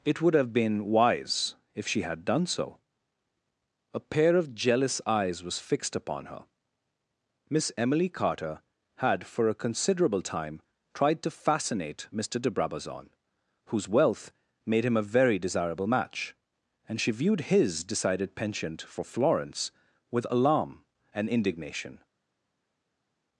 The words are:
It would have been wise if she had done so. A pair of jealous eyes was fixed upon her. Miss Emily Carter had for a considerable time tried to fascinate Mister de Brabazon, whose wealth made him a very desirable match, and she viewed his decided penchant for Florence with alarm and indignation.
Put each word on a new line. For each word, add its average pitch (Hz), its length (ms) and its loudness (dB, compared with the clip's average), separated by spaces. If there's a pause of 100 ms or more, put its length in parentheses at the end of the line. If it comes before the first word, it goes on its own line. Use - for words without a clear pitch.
It 147 160 -2
would 165 140 4
have 135 180 4
been 110 340 2
wise 107 680 2 (200)
if 104 120 -6
she 110 140 -2
had 82 240 -6
done 147 220 2
so. - 320 -6 (1120)
A 117 60 -4
pair 160 360 2
of 156 200 0
jealous 120 500 2
eyes 92 380 0
was 87 160 -6
fixed - 360 -4
upon 76 300 -6
her. - 200 -14 (1040)
Miss 156 280 0
Emily 147 320 2
Carter 80 520 -2 (340)
had 101 300 0
for 113 220 0
a 107 80 2
considerable 127 680 0
time 78 400 -6 (340)
tried 151 260 2
to 170 80 -4
fascinate 110 840 -2
Mister 107 280 -4
de 123 100 -2
Brabazon, 76 600 -4 (560)
whose 104 220 -2
wealth 113 440 2 (340)
made 110 200 2
him 120 120 2
a 104 100 0
very 117 300 4
desirable 87 500 -2
match, - 480 -2 (540)
and 113 100 -6
she - 120 0
viewed 156 400 0
his 107 320 4
decided 95 500 -2
penchant 87 480 -6
for - 240 -10
Florence 107 680 -2 (380)
with 120 220 -2
alarm 123 520 2 (300)
and 107 160 -2
indignation. 85 720 -2 (1400)